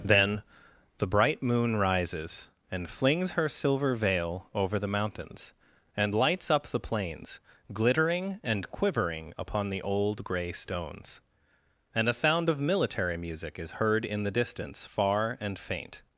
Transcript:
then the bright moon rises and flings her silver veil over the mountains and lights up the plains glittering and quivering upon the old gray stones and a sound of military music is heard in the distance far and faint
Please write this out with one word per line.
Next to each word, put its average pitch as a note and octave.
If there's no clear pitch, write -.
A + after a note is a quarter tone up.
then G2+
the G2+
bright G#2
moon A#2+
rises F#2
and F2+
flings E3
her D#3
silver C#3
veil F#2
over G2+
the G2+
mountains G2+
and G#2
lights C#3+
up D3+
the A#2+
plains F#2+
glittering D#3+
and G#2
quivering E2+
upon G2+
the F#2+
old G2+
gray F2
stones -
and A2+
a A#2+
sound E3
of C#3+
military C3+
music E2
is E2+
heard A2
in G#2
the G2+
distance -
far G#2+
and G2+
faint -